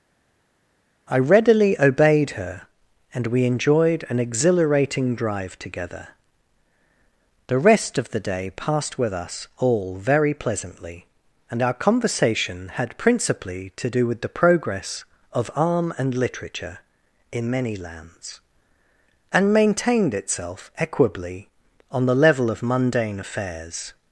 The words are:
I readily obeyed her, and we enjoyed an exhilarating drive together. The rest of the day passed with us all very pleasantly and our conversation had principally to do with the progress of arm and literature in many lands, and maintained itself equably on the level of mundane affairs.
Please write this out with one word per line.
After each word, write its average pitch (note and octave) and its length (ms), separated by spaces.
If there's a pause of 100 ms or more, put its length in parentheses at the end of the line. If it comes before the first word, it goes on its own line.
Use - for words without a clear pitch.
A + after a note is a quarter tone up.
(1080)
I C3 100
readily G#3 600
obeyed D3 520
her, F2+ 320 (500)
and A#2+ 140
we B2+ 180
enjoyed D#3 640
an A#2+ 100
exhilarating C#3 960
drive G2+ 420
together. F2 520 (1400)
The B2+ 100
rest G3 400
of B2+ 120
the A2 100
day F#2+ 380
passed - 400
with A2+ 160
us - 340 (100)
all G2+ 380
very D3 380
pleasantly F2+ 720 (440)
and A#2 120
our B2 100
conversation A#2 1040
had - 240
principally F#2+ 800
to B2 120
do B2 160
with A#2 140
the - 80
progress D#3 800 (260)
of A#2+ 240
arm E3+ 420
and C3 160
literature G#2 680 (520)
in A#2 180
many B2 240
lands, E2 680 (880)
and G3 220
maintained G#3+ 600
itself - 640
equably F#2+ 680 (420)
on B2+ 140
the B2+ 120
level C3 360
of G#2 100
mundane A#2+ 560
affairs. E2+ 760 (180)